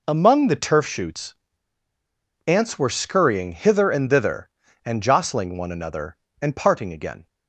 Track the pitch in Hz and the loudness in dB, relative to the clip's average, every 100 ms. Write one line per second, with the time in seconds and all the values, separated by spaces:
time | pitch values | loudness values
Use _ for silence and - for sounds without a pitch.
0 | - 156 190 294 269 139 - 151 139 - | -2 4 6 6 2 0 2 2 2 -6
1 | 85 - - _ _ _ _ _ _ _ | -8 -8 -16 _ _ _ _ _ _ _
2 | _ _ _ _ - 185 226 - 127 - | _ _ _ _ 0 0 0 -2 -4 -2
3 | - 190 156 98 90 82 208 208 196 139 | -2 2 2 0 -6 0 2 2 2 0
4 | 131 139 101 69 - _ _ _ 123 113 | 2 2 2 -6 -12 _ _ _ -6 -2
5 | 104 143 180 120 90 90 87 85 82 80 | 2 2 2 -4 -6 -6 -8 -6 -8 -8
6 | 78 - _ _ 147 - 202 175 98 80 | -10 -12 _ _ -6 0 0 0 -4 -8
7 | 78 57 _ _ | -10 -12 _ _